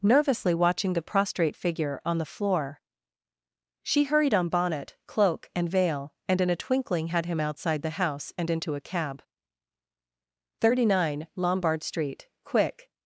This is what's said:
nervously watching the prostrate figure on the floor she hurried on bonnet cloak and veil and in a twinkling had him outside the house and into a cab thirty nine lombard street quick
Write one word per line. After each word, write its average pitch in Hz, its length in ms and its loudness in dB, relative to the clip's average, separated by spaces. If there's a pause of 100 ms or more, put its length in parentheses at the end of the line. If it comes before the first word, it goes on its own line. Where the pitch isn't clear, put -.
nervously 233 500 4
watching 175 400 0
the 170 80 0
prostrate 196 540 0
figure 156 480 -4
on 170 140 0
the 160 80 -2
floor 160 560 -4 (1000)
she 285 220 0
hurried 285 280 2
on 180 160 2
bonnet 175 460 -2 (120)
cloak 190 480 0
and 175 140 0
veil 165 440 0 (140)
and 185 120 2
in 180 100 2
a 175 60 2
twinkling 180 520 -2
had 170 200 -2
him 165 140 -2
outside 151 420 -2
the 156 100 -4
house 151 460 -4
and 165 120 -2
into 160 260 -2
a 143 60 -6
cab 151 420 -6 (1400)
thirty 240 240 4
nine 160 500 0
lombard 175 480 0
street - 440 -6 (160)
quick - 460 -2 (160)